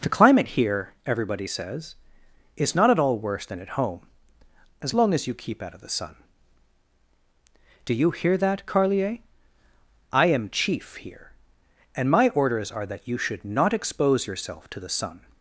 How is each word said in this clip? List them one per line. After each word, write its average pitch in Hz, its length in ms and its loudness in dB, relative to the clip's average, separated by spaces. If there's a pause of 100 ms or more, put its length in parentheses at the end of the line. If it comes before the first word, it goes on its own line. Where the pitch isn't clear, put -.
The - 80 -2
climate 240 380 8
here, 101 460 -2 (120)
everybody 104 420 -4
says, 104 500 -10 (600)
is - 180 -2
not 196 160 4
at 220 100 4
all 135 200 2
worse 101 260 -4
than 95 140 -10
at 98 160 -14
home, 98 320 -4 (720)
as 139 120 -6
long 220 200 4
as 151 140 -2
you 127 60 -4
keep - 280 -10
out 90 120 -10
of 90 80 -20
the - 80 -18
sun. - 260 -8 (1700)
Do 123 100 -2
you 143 180 2
hear 185 260 0
that, 196 280 0
Carlier? 196 520 0 (960)
I 151 140 4
am 123 240 0
chief - 460 -4
here, - 340 -16 (640)
and 131 160 0
my 233 180 6
orders 120 420 0
are 107 140 -6
that 95 220 -10
you 120 100 -4
should - 260 -6
not 135 300 0
expose 139 540 0
yourself 92 420 -10
to - 100 -12
the 92 100 -12
sun! 90 320 -8 (200)